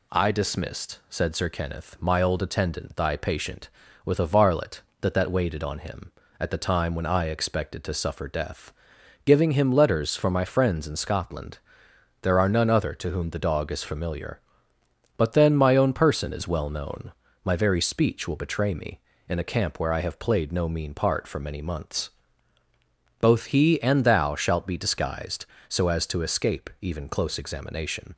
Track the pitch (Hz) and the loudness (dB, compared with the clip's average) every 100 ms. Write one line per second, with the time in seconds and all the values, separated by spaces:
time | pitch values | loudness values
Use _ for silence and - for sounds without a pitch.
0 | _ 82 101 104 95 - 80 - - - | _ 0 0 0 -2 -2 -4 -6 -12 -16
1 | _ - 85 82 87 - 73 - - - | _ -2 -2 0 -4 -4 -8 -10 -14 -6
2 | 85 90 92 90 92 - 90 80 - - | 0 2 2 0 -2 -2 -2 -4 -10 -4
3 | 80 76 - - - - - _ - - | -2 -2 -4 -4 -6 -10 -18 _ -20 -12
4 | - 95 82 104 101 80 - - _ _ | -4 -2 2 6 6 2 -6 -14 _ _
5 | 98 95 90 92 87 80 73 78 - - | -2 0 0 0 -2 -4 -6 -8 -10 -14
6 | - _ _ _ 80 85 - 90 85 82 | -16 _ _ _ -6 -4 0 0 0 -2
7 | 80 90 82 78 - 80 73 - - 73 | 0 0 0 -4 -4 -4 -6 -8 -8 -4
8 | - - 71 82 78 - - _ _ - | -4 -6 -6 -6 -6 -10 -20 _ _ -20
9 | - _ - 143 160 139 135 131 147 82 | -20 _ 4 6 6 4 4 6 6 4
10 | 73 - 98 90 90 - 127 82 76 76 | -2 -2 0 0 0 2 2 2 -4 -8
11 | - 101 87 69 - - _ _ _ _ | -2 -2 -2 -10 -12 -16 _ _ _ _
12 | _ _ 95 92 98 113 113 113 78 - | _ _ 2 4 6 4 4 4 2 -4
13 | 90 90 85 80 87 76 76 80 - 76 | -4 -2 -4 -2 0 0 -2 -6 -6 -6
14 | 82 73 - - _ _ _ _ _ _ | -4 -6 -10 -14 _ _ _ _ _ _
15 | _ - 113 151 151 147 135 135 135 131 | _ 0 2 6 6 6 6 6 4 4
16 | 160 - 69 73 - 85 73 76 71 - | 4 4 -4 -6 -2 -2 -2 -4 -6 -10
17 | - _ _ _ 98 90 104 90 - - | -12 _ _ _ -2 2 4 2 0 0
18 | 139 - - 76 - - 104 82 - - | 0 0 -8 -6 -6 -2 -2 -2 -8 -14
19 | _ _ - 87 85 120 90 - 82 80 | _ _ -6 -4 -2 -2 -2 -2 0 0
20 | 85 - - 104 76 87 82 80 76 71 | -2 -4 0 0 0 -2 -2 -4 -6 -2
21 | 101 80 - - 71 73 80 80 - - | 0 0 -4 -8 -8 -8 -6 -8 -6 -8
22 | - _ _ _ _ _ _ _ _ _ | -10 _ _ _ _ _ _ _ _ _
23 | _ _ 113 117 - 139 156 160 123 143 | _ _ 4 4 2 2 4 2 2 4
24 | 120 104 73 73 - 87 - 85 - - | 4 4 2 -2 0 0 0 -4 -4 -2
25 | 71 - - - - - - - 90 82 | -4 -4 -10 -12 -12 -20 -8 0 2 0
26 | - 90 80 - 120 76 - - 92 76 | -2 -4 -2 -2 -2 -2 -8 -8 -6 -6
27 | 71 - 82 - - 71 78 80 78 - | -4 -2 -2 -4 -8 -10 -8 -8 -6 -8
28 | - | -10